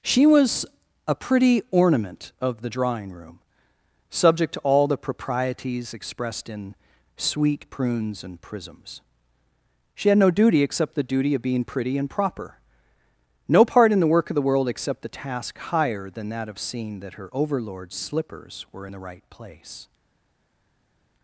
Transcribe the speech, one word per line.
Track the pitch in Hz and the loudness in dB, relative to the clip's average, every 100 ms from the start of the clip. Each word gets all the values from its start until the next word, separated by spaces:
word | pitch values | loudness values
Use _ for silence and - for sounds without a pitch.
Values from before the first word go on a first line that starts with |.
She | - 247 | 0 4
was | 294 302 269 - - _ _ _ - | 6 6 4 0 -8 _ _ _ -6
a | |
pretty | 147 - 262 254 240 - | -4 0 4 4 2 2
ornament | 180 180 135 101 90 - _ | 4 6 4 0 -10 -18 _
of | 127 113 | -4 -4
the | 117 | -8
drawing | 127 123 117 98 | -2 -2 -2 -8
room, | 87 82 85 _ _ _ _ _ _ _ | -14 -16 -20 _ _ _ _ _ _ _
subject | - 170 165 160 | 4 4 4 -2
to | - | -2
all | 139 139 143 | 2 2 2
the | 139 | 0
proprieties | - - - 123 131 127 131 123 120 | -4 -8 -4 -2 -2 -4 -6 -6 -8
expressed | 110 - - 120 - - | -12 -14 -8 -8 -8 -10
in'' | 107 98 - _ _ _ - | -10 -10 -14 _ _ _ -8
sweet | - 151 151 147 - | -6 0 0 0 -8
prunes | - 123 120 110 104 | -4 -2 -2 -4 -8
and | 92 87 | -14 -16
prisms.' | - 104 87 80 - - _ _ _ _ _ _ _ _ _ | -12 -12 -12 -20 -20 -20 _ _ _ _ _ _ _ _ _
She | - 202 | 0 4
had | 202 | 6
no | 190 | 6
duty | 175 226 160 | 6 4 6
except | 143 - 160 | 2 0 -2
the | - | -2
duty | 127 135 139 | -2 0 0
of | 135 | 0
being | 127 127 | 0 -2
pretty | 120 135 120 139 | -2 -4 -2 -4
and | 139 | -2
proper, | - 196 - 87 - _ _ _ _ _ _ _ _ - | -2 -2 -4 -14 -16 _ _ _ _ _ _ _ _ 4
no | 160 | 6
part | 226 247 226 | 6 6 6
in | 202 | 6
the | 160 | 4
work | 165 - | 2 2
of | |
the | 156 | -2
world | 135 135 131 | 0 0 0
except | 113 - 127 | -4 -8 -8
the | - | -10
task | - 139 127 - - | -12 -8 -8 -10 -14
higher | - 165 143 101 98 | -4 -2 0 -4 -8
than | 101 104 | -10 -8
that | 113 110 | -8 -10
of | 104 | -10
seeing | - 120 110 101 | -10 -8 -8 -10
that | 95 | -12
her | - 95 | -14 -10
overlord's | 131 151 139 107 92 92 - | -4 -2 -2 -6 -10 -12 -14
slippers | - 151 - 80 80 - - | -6 -6 -6 -14 -16 -18 -16
were | 95 | -14
in | 98 | -12
the | 98 | -12
right | 92 90 _ | -14 -14 _
place. | - 110 78 - - - _ _ _ _ _ _ _ _ _ _ _ _ _ | -20 -20 -20 -20 -20 -20 _ _ _ _ _ _ _ _ _ _ _ _ _